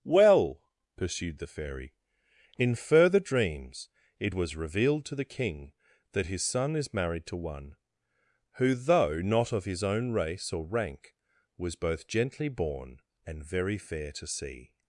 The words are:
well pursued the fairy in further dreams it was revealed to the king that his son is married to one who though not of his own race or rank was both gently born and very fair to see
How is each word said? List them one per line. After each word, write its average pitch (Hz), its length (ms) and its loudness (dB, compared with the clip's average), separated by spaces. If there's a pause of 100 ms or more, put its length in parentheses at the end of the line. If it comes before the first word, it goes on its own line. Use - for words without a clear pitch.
well 160 600 6 (340)
pursued 85 400 -4
the 73 100 -8
fairy 67 460 -10 (640)
in 123 180 2
further 175 440 6
dreams 82 720 -2 (300)
it 101 160 -2
was 85 220 0
revealed 107 500 0
to 143 100 -8
the 135 100 -4
king 76 480 -6 (400)
that 92 140 0
his 90 160 -4
son 139 320 -2
is 147 180 -4
married 87 340 -2
to - 80 -8
one 73 400 -8 (760)
who 131 200 2
though 123 460 2
not 110 320 2
of 101 140 -2
his 95 180 -4
own 110 280 0
race 90 420 -2
or 80 120 -4
rank 92 500 -6 (420)
was 87 180 -4
both 82 320 -2
gently 135 400 -2
born 69 520 -6 (260)
and 78 180 -10
very 92 340 -2
fair 76 360 -8
to - 120 -12
see 64 500 -10 (120)